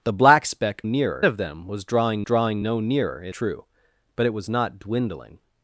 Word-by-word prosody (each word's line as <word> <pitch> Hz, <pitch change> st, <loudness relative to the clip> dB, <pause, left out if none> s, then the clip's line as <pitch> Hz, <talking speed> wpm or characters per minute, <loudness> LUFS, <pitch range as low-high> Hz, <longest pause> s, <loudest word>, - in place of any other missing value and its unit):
The 115 Hz, -, -1 dB
black 140 Hz, +8 st, +8 dB
speck 105 Hz, -2 st, -3 dB
nearer 130 Hz, +6 st, +1 dB
of -, -, +3 dB
them 80 Hz, +4 st, -8 dB
was 100 Hz, 0 st, -8 dB
drawing 115 Hz, -1 st, 0 dB
drawing 115 Hz, -1 st, 0 dB
no 110 Hz, +1 st, -2 dB
nearer, 125 Hz, -4 st, -2 dB
it 90 Hz, 0 st, -11 dB
true, 95 Hz, -, -6 dB, 0.5 s
but 120 Hz, -, +1 dB
it 120 Hz, -, +1 dB
was 105 Hz, -1 st, -8 dB
not 115 Hz, -4 st, -2 dB
dwindling. 115 Hz, +2 st, -5 dB
110 Hz, 190 wpm, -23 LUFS, 105-120 Hz, 0.5 s, black